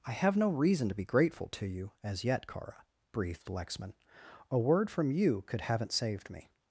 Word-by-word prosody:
"I - - -6
have 195 +2 +3
no 215 0 +5
reason 160 - +3
to 95 - -5
be 95 -1 -5
grateful 160 - +3
to 105 - -7
you, 95 +1 -7
as 100 -4 -5
yet, 130 +1 0
Kara," - - -12 0.3
breathed 85 -2 -5
Lexman. - - -7 0.6
"A 130 - +1
word 165 - +4
from 160 -7 0
you 145 - +3
could 120 +3 -5
haven't 115 -2 -2
saved 110 -5 -1
me." - - -15
120 Hz, 195 wpm, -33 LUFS, -, 0.6 s, no